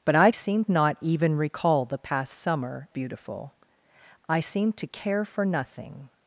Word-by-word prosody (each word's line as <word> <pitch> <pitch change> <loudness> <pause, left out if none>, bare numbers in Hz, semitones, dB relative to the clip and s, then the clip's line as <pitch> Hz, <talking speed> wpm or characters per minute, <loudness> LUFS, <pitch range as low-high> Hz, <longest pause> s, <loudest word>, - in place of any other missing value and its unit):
But 155 - +3
I 195 +8 +9
seemed 220 -1 0
not 150 -5 +3
even 165 -1 +1
recall 150 -2 +1
the 135 +3 -6
past 135 -1 -4
summer 145 -4 -3
beautiful. 130 -2 -9 0.7
I 160 0 +2
seemed 205 +7 0
to - - -6
care 205 0 -3
for 205 -1 -3
nothing. 140 -4 -5
160 Hz, 155 wpm, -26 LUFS, 140-200 Hz, 0.7 s, I